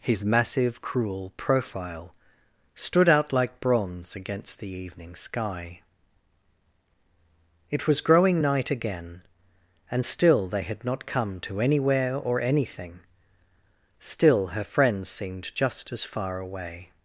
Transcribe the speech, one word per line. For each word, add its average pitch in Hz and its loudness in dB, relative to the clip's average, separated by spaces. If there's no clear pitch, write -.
His 101 0
massive, 117 0
cruel 95 -4
profile 90 -2
stood - 2
out 151 6
like 127 0
bronze 95 0
against 101 -8
the 101 -8
evening 90 -10
sky. 90 -6
It - -2
was 147 2
growing 175 6
night 139 0
again, 92 -6
and 123 0
still 127 4
they 98 -2
had 104 -8
not 127 -4
come 101 -4
to 98 -6
anywhere 135 0
or 123 -2
anything, 113 -2
still 113 4
her 101 -4
friends 104 2
seemed 92 -8
just - -2
as 120 -6
far 92 -4
away. 92 -10